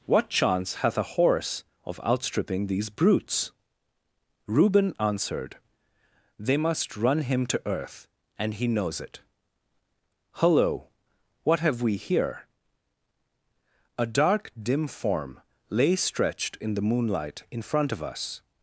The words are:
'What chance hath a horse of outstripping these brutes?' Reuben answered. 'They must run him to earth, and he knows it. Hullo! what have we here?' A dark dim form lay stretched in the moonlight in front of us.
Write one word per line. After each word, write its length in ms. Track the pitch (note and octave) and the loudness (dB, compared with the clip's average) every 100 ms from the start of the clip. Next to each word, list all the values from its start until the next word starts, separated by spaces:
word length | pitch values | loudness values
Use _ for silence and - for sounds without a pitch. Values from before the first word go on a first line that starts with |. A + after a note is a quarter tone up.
'What 240 | - F3 - | 4 2 4
chance 460 | - A#2+ F#2 F#2 - | 2 2 2 -2 0
hath 160 | A#2+ A2+ | 0 0
a 60 | G2+ - | -2 2
horse 480 | F3 E2+ - - _ _ | 4 4 -2 -10 _ _
of 140 | - F2 | -12 -6
outstripping 680 | G2+ B2+ - - F#2+ F#2+ G2+ | -2 -2 0 -4 -2 -4 -2
these 220 | G2 G#2+ | -2 -4
brutes?' 640 | - F#3 D#3+ - - - _ _ _ _ _ _ _ _ _ - | 2 2 2 0 -6 -6 _ _ _ _ _ _ _ _ _ -2
Reuben 480 | A#2 G3+ G#2 G2 - | 2 4 4 2 0
answered. 580 | G#2+ G2+ - D2+ C2 - _ _ _ _ _ _ _ - | -2 0 -4 -6 -6 -14 _ _ _ _ _ _ _ -6
'They 180 | G#2+ C#3+ | 0 0
must 400 | D#3+ D#3+ - G#2+ | 0 -2 -6 0
run 260 | A#2 D3+ | 0 2
him 220 | C3 B2+ B2 | 0 -2 0
to 140 | - - | -2 -2
earth, 400 | F2+ C2+ - - _ _ - | -6 -6 -14 -20 _ _ -6
and 180 | G#2+ | -6
he 120 | G#2 A#2+ | -2 0
knows 340 | A2 F2+ D#2+ | 0 -2 -4
it. 200 | D2 - _ _ _ _ _ _ _ _ _ _ _ - | -12 -14 _ _ _ _ _ _ _ _ _ _ _ 2
Hullo! 520 | F3 D3+ F#2+ C#2 - _ _ _ _ _ | 4 6 4 0 -10 _ _ _ _ _
what 160 | - D#3+ | 0 2
have 220 | D#3+ A#2+ | 2 2
we 160 | A#2+ G2+ | 0 0
here?' 500 | - F3 D2 A#1+ - _ _ _ _ _ _ _ _ _ _ _ _ _ _ - | 0 0 0 -4 -18 _ _ _ _ _ _ _ _ _ _ _ _ _ _ -4
A 100 | A#2 | 0
dark 440 | A2+ D#3 G#3 - A2+ | 2 4 2 -2 -8
dim 260 | G#2+ C#3+ D3+ | -2 0 -2
form 540 | - A2 F2 C2+ B1+ _ _ _ | -2 0 0 -2 -12 _ _ _
lay 260 | G#2+ D3 | 0 2
stretched 640 | F#3 - - F2+ - - - | 2 -2 0 0 0 -8 -6
in 180 | G#2+ | -4
the 60 | G#2 | -2
moonlight 640 | G#2 A#2+ A#2 F2+ D2+ - - | 0 0 0 -2 -4 -10 -12
in 100 | A#2+ | -12
front 300 | - D3+ C#3+ | -2 -2 0
of 100 | G2 | -4
us. 400 | D2 - - - _ _ | -6 -8 -10 -12 _ _